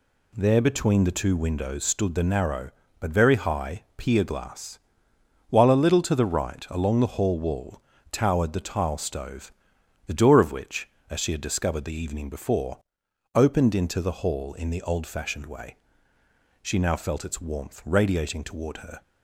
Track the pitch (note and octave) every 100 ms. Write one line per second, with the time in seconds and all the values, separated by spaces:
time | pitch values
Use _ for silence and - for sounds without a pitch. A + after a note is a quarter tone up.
0 | _ _ _ A2+ G2+ A2+ A#2 - A2 G2+
1 | F2+ - G2+ F2 D#2+ D#2 C2 C#2+ - -
2 | G2+ E2 F2 G2+ E2+ C2 C2 _ _ _
3 | E2+ E2+ B2 B2 - D2 C#2 E2 _ -
4 | - A2+ D#2+ C2+ - - - - _ _
5 | _ _ _ _ _ A2 A#2+ C3+ E3 F3+
6 | - C#3 A2 E2 B1+ - - F2+ F#2 A#2
7 | B2 - G2 E2+ D#2+ C2+ B1+ - _ _
8 | _ - G#2+ F2+ E2 F2+ - G#2+ E2+ D2+
9 | - D2+ C2+ C2+ - _ _ _ _ _
10 | - E2 A#2 C#3+ D#2+ C2+ - - - _
11 | _ D#2 - D2+ D2 - F2+ D#2+ C#2+ D#2+
12 | D#2+ D2+ C#2+ D2+ - G#2 C2 C2 _ _
13 | _ _ _ A2+ C#3 D3+ B2+ G2 F2 F#2+
14 | F2+ - F#2 C#2+ C#2 - E2 E2+ - F2
15 | E2 - D2+ D2 D2 - - _ _ _
16 | _ _ _ _ _ _ - G2 F2 D#2+
17 | - D#2 F2 - E2 D2 C2+ - - F#2+
18 | G#2 E2+ D2+ D#2+ D2 D#2+ D#2+ - E2 -
19 | _ _